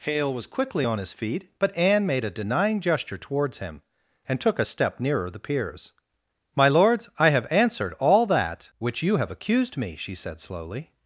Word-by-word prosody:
Hale 150 Hz, -2 st, -1 dB
was 120 Hz, -2 st, -7 dB
quickly 260 Hz, -, -2 dB
on 115 Hz, -2 st, -1 dB
his 95 Hz, -2 st, -6 dB
feet, 175 Hz, -, -6 dB
but 195 Hz, -3 st, 0 dB
Anne 200 Hz, +3 st, +4 dB
made 130 Hz, -6 st, 0 dB
a 105 Hz, -, -3 dB
denying 175 Hz, -, 0 dB
gesture 165 Hz, -7 st, -1 dB
towards 145 Hz, -2 st, -3 dB
him, 80 Hz, -7 st, -10 dB, 0.4 s
and -, -, -2 dB
took -, -, +2 dB
a -, -, +3 dB
step -, -, -1 dB
nearer 125 Hz, -8 st, -1 dB
the -, -, -14 dB
peers." 140 Hz, -5 st, -5 dB, 0.6 s
My 140 Hz, 0 st, +7 dB
lords, 215 Hz, +10 st, +4 dB
I 160 Hz, +1 st, +7 dB
have 130 Hz, -5 st, +1 dB
answered 215 Hz, +7 st, +2 dB
all 220 Hz, +5 st, +5 dB
that 95 Hz, -, -1 dB
which 120 Hz, +4 st, -3 dB
you 205 Hz, +4 st, +3 dB
have -, -, -2 dB
accused 245 Hz, -, -1 dB
me," 95 Hz, -, -5 dB
she 95 Hz, +5 st, -7 dB
said 85 Hz, -2 st, -7 dB
slowly. 90 Hz, -, -9 dB
145 Hz, 195 wpm, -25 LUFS, -, 0.6 s, My